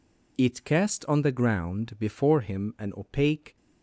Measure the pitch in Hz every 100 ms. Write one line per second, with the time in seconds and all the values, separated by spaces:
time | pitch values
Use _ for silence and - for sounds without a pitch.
0 | _ _ _ - 127 - - 151 208 -
1 | - 147 143 127 120 101 85 95 113 104
2 | 107 - 139 156 95 95 104 - 104 101
3 | - 139 147 - - _ _ _